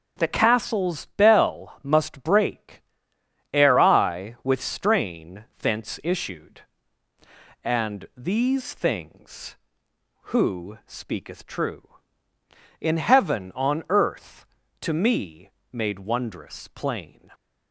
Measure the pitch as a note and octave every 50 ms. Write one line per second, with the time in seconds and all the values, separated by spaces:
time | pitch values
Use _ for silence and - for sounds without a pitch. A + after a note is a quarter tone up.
0 | _ _ _ - C4+ - - - G#3+ A3+ A#3+ A#3+ - - A#3 G3+ F#3 F3+ E3 -
1 | - _ _ - G3+ A3 A3 F#3 A#2+ F#2 D#2 E2 F#2+ - - - - C#3 D3 D#3
2 | D3+ - - C3 _ D#3+ F#3+ G#3+ G3 A#2 - _ _ - - - _ _ _ _
3 | _ _ _ _ _ _ _ _ _ _ - D3 C#3+ C#3+ B2+ B2 D#3+ F#3+ F3 A#2+
4 | G2+ F#2 E2+ F2+ F#2+ A2 A#2 _ _ C3 C3 - - - - - - G3+ A3 F#3
5 | A#2 F#2 E2+ E2 D#2+ E2 F2+ G2+ A2 _ _ _ - B2+ G#2+ A2 A2+ - - -
6 | - E3 F#3 - - - F2+ D#2 D#2 D#2 _ - - _ _ _ _ _ _ _
7 | _ _ _ _ _ _ - - - - - _ _ A#2 B2 A#2 A2 G#2+ G#2 G2
8 | - - _ - A#2+ D#3+ G3+ A3+ B3 B3+ C4 C4+ - - - - - D#3 A2+ F2+
9 | D#2+ D2 - - - - - - - - - _ _ _ _ _ _ _ _ _
10 | _ _ _ _ _ - - B3 F3+ A2+ F#2 F2+ F2 F#2+ A2 - _ _ - -
11 | - - A#2 G2 - - F#2 - - - - - E3 A2+ D#2+ - _ _ - -
12 | _ _ _ _ _ _ _ _ _ _ - _ - _ _ _ - D#3+ D#3+ E3
13 | D3 - B3+ C4+ G#3 D#3+ C3 G2+ F#2 F#2 - B2 C3+ C#3 D3 D#3+ - - F#3+ G#3
14 | D#3+ F#2+ - - - - - - _ _ _ _ _ _ _ _ - - D3+ D#3+
15 | F#3+ B3 A#3+ D#3 G2+ E2+ D#2 D#2+ F2+ - _ _ _ _ - A#2+ A2 G#2 G2+ G2
16 | F#2+ G2 A#2 B2 B2+ A2+ F#2 E2 D2 - - - - - _ - - C#3 A#2+ G#2
17 | E2 - _ _ _ - - _ _ _ _ _ _ _